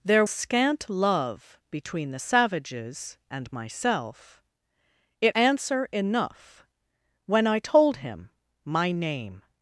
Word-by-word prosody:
There 215 +2 +6
scant 265 +7 0
love 185 - -1
between 155 -2 -7
the 130 - -9
savages 145 - -1
and 130 -3 -10
myself, 120 - -5 0.8
it 225 -1 +4
answer 265 +2 +2
enough 210 +3 -3 0.6
when 220 +3 +3
I 220 0 +2
told 300 +4 +5
him 105 - -12 0.3
my 170 +4 0
name. 130 - -6
190 Hz, 105 wpm, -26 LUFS, -, 0.8 s, There